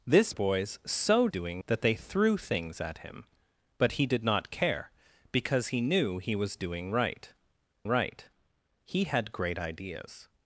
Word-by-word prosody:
This 220 +2 +6
boys 95 -1 -1
so 235 +3 +4
doing 90 - -5
that 115 -1 0
they 115 -3 +4
threw 210 - +2
things 85 - -4
at 80 -2 -6
him, - - -14 0.5
but - - +4
he 140 - +2
did 125 -3 0
not 105 -4 +1
care - - -1 0.4
because 125 -1 +1
he 125 -2 0
knew 120 - +2
he 105 +4 -2
was 100 0 -2
doing 90 0 -6
right 120 0 -1 0.5
right. - - 0 0.6
He 190 +2 0
had 120 - -1
great 90 -1 -2
ideas. 85 +3 -9
110 Hz, 155 wpm, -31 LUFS, 90-130 Hz, 0.6 s, This